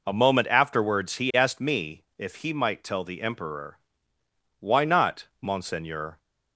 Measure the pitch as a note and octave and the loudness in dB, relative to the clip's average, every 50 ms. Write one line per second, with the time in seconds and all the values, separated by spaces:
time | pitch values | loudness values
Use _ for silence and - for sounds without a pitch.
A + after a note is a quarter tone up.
0 | _ G2+ G2 G#2+ B2 C3+ C3 B2+ A#2 - A#2 C3 C#3+ - - A#2+ G#2+ G#2+ G#2 G2 | _ -4 2 6 6 6 6 4 2 4 4 4 4 4 2 0 2 2 0 0
1 | F#2 E2+ - - B2+ C3 A#2+ B2 C3 C3 - _ B2+ D3 D3 G#2+ E2 D2+ D#2 - | -2 -4 -6 -4 -4 0 4 4 2 2 0 _ -4 -2 -2 -2 -4 -6 -12 -16
2 | _ _ _ - G3+ F#2 - - - D#3+ D#3+ D3 B2+ A2 G2+ - - - G#2 F#2+ | _ _ _ -10 -10 -10 -10 -8 -8 -6 -2 0 -2 -2 -2 -4 -8 -6 -6 -4
3 | F2 F2 F2+ - A2 A2+ A#2 - F2 D#2+ D2+ D2 D2 D2 - _ _ _ _ _ | -4 -6 -8 -6 -6 -6 -6 -6 -8 -8 -8 -8 -10 -12 -16 _ _ _ _ _
4 | _ _ _ _ _ _ _ _ _ _ _ _ - G2 A#2 C#3 D3+ D#3 F3 F3+ | _ _ _ _ _ _ _ _ _ _ _ _ -2 2 2 2 4 4 4 4
5 | C3 F2 - - - _ _ _ - G2 G2 F#2+ F2 - F#2 E2 D#2+ D#2+ D#2+ D#2 | 2 2 -2 -8 -20 _ _ _ -6 -4 -4 -4 -4 -6 -8 -8 -6 -8 -8 -8
6 | D#2 D#2 D#2+ _ _ _ _ _ _ _ _ | -8 -10 -12 _ _ _ _ _ _ _ _